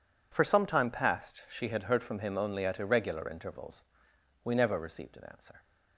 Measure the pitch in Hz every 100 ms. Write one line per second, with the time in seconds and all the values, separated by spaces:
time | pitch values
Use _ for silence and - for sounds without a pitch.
0 | _ _ _ - 151 208 196 156 123 -
1 | 123 87 - - - - 113 110 95 123
2 | - 107 104 98 104 98 95 95 101 120
3 | 98 80 - 85 95 - - - _ _
4 | _ _ _ _ 120 120 117 92 80 -
5 | 67 - 50 - - - _ _ _